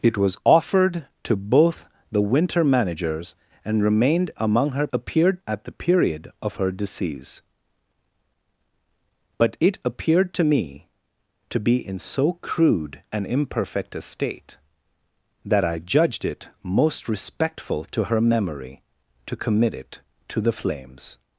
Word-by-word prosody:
It 115 Hz, -2 st, +4 dB
was 100 Hz, -2 st, +1 dB
offered 175 Hz, 0 st, +4 dB, 0.2 s
to 115 Hz, -, +1 dB
both 135 Hz, -, +3 dB, 0.3 s
the 105 Hz, -1 st, +2 dB
winter 155 Hz, -, +2 dB
managers, 85 Hz, -, 0 dB, 0.3 s
and 110 Hz, 0 st, 0 dB
remained 130 Hz, +12 st, +3 dB
among 110 Hz, +6 st, +2 dB
her 145 Hz, +3 st, -1 dB
appeared 165 Hz, -, +1 dB
at 110 Hz, -1 st, -5 dB
the -, -, -11 dB
period 165 Hz, -, 0 dB
of -, -, -5 dB
her 95 Hz, -1 st, 0 dB
decease; 90 Hz, -8 st, -4 dB, 2.0 s
but 115 Hz, -, +2 dB
it 185 Hz, +4 st, +3 dB
appeared 180 Hz, +3 st, +1 dB
to 170 Hz, -, +3 dB
me 110 Hz, -, 0 dB, 0.6 s
to -, -, -1 dB
be 120 Hz, +4 st, +2 dB
in 95 Hz, -6 st, -7 dB
so 145 Hz, -, +2 dB
crude 85 Hz, -, +1 dB
and 105 Hz, -2 st, -2 dB
imperfect 135 Hz, +6 st, -3 dB
a -, -, -6 dB
state, -, -, -5 dB, 0.8 s
that 100 Hz, -2 st, +2 dB
I 85 Hz, -1 st, -1 dB
judged 120 Hz, -, +1 dB
it -, -, -7 dB
most 145 Hz, +13 st, +1 dB
respectful 110 Hz, -, -2 dB
to -, -, -3 dB
her 110 Hz, -, +3 dB
memory 90 Hz, -, -1 dB, 0.4 s
to -, -, -7 dB
commit 110 Hz, +2 st, +1 dB
it 65 Hz, -, -13 dB, 0.3 s
to 110 Hz, -, -3 dB
the 115 Hz, +2 st, +2 dB
flames. 65 Hz, -, -7 dB
110 Hz, 135 wpm, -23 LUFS, 95-155 Hz, 2.0 s, It